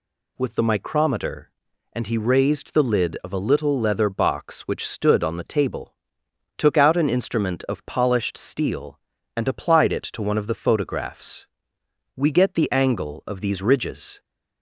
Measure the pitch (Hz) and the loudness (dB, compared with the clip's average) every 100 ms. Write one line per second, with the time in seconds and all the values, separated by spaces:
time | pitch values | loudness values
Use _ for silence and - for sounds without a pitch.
0 | _ _ _ - 123 - 113 104 - 151 | _ _ _ -6 -2 0 2 0 0 0
1 | 156 110 78 73 - _ _ _ _ 117 | 0 0 -4 -6 -14 _ _ _ _ -6
2 | 104 113 107 131 139 147 - 160 131 101 | -2 0 2 4 4 0 0 0 2 2
3 | 87 82 92 95 101 147 147 139 110 101 | 0 -2 -6 -4 0 2 2 0 0 2
4 | 104 98 90 71 - - - 101 - - | 0 2 0 0 -8 -12 -6 -4 -4 0
5 | 156 113 85 85 85 147 135 69 67 _ | 2 2 2 -4 -4 -2 -2 -4 -12 _
6 | _ _ _ _ _ - 151 151 143 170 | _ _ _ _ _ 0 2 6 4 4
7 | 151 123 - 117 98 87 - - - 131 | 0 0 -2 -2 -2 -4 -6 -8 -6 0
8 | 123 123 - - - - 147 78 71 - | 2 2 -2 -8 -8 -4 -2 -4 -8 -16
9 | _ _ _ - 113 - - 160 113 85 | _ _ _ -6 -4 -4 2 4 4 0
10 | - - 104 104 104 113 - 107 90 78 | -6 -6 -2 -2 -2 -2 0 0 -2 -4
11 | - - - - - _ _ _ _ _ | -6 -2 -2 -2 -8 _ _ _ _ _
12 | _ - 143 143 190 - 156 131 135 117 | _ -2 0 2 2 2 0 2 2 0
13 | 73 76 - 98 98 92 98 135 80 65 | -4 -8 -10 -4 -2 0 2 2 0 -6
14 | - - _ _ _ _ | -8 -8 _ _ _ _